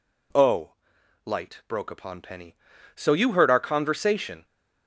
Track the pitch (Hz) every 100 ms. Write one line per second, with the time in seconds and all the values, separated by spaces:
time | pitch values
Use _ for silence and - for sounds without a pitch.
0 | _ _ _ 139 135 98 78 _ _ _
1 | _ _ - 101 90 - _ 110 92 92
2 | 95 90 - 90 85 _ _ - - -
3 | - 151 247 180 143 127 - 151 151 151
4 | 208 208 - 82 _ _ _ _